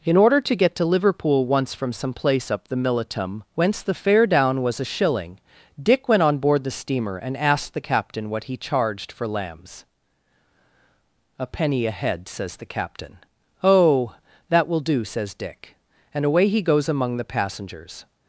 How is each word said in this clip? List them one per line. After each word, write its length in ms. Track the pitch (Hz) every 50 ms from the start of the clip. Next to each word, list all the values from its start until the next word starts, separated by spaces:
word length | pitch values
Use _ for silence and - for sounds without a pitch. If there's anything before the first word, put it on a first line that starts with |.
| _
In 140 | 165 165
order 240 | 185 208 233 269 285
to 140 | - - 254
get 200 | 180 190 170 _
to 100 | - 175
Liverpool 600 | 165 180 185 185 202 180 - - 156 143 135 127
once 300 | 123 139 135 131 - -
from 180 | - 135 123 117
some 200 | - - 131 123
place 360 | - - 147 135 131 - -
up 200 | 113 98 _ _
the 60 | 131
Militum, 680 | 127 127 131 123 117 113 _ - 110 95 92 98 110 - _ _
whence 300 | - 170 190 214 - -
the 100 | - 180
fare 320 | - - 196 202 220 233
down 380 | 202 175 147 135 131 131 135 127
was 160 | 123 117 -
a 60 | 131
shilling, 540 | - - - 208 165 135 101 85 85 90 - _ _ _ - _ _ _ -
Dick 260 | 135 - 247 - -
went 160 | - 220 196 170
on 160 | 151 147 139
board 240 | 135 147 147 143 131
the 80 | 135
steamer 460 | - - - - 135 127 113 101 95
and 200 | 92 - 127 135
asked 380 | 120 147 147 147 131 - - _
the 60 | 151
captain 500 | - - 139 113 101 _ - 110 107 107
what 160 | 107 110 -
he 100 | - 131
charged 560 | 117 - - 151 135 117 110 104 98 - -
for 160 | - - 120
lambs. 560 | 110 104 104 95 85 80 80 87 90 - - - _ _ _ _ _ _ _ _ _ _ _ _ _ _ _ _ _ _ _ _ _ _ _ _ _ _ _ _ _ _
'A 100 | - 131
penny 380 | - - - 165 147 139 127 117
a 60 | 110
head,' 380 | 101 90 139 123 92 85 92 -
says 260 | - - 101 90 -
the 100 | - 110
captain. 520 | _ - 113 92 85 _ - - 71 - 90 _ _ _ _ _ _ _ _
'Oh! 540 | - 190 196 190 175 160 143 131 123 110 - _ _ _ _ _ _
that 220 | _ 165 170 156 156
will 100 | 170 160
do,' 240 | 135 151 151 123 107
says 300 | - - 117 107 98 -
Dick; 420 | _ 104 85 - _ - - _ _ _ _ _ _ _ _ -
and 100 | 147 143
away 240 | 147 147 175 190
he 140 | 208 196 226
goes 260 | 175 160 147 151 147
among 300 | - 151 139 127 123 123
the 80 | 120 117
passengers. 800 | - - 120 101 98 - - 101 92 92 80 80 82 - - - _ _ _ _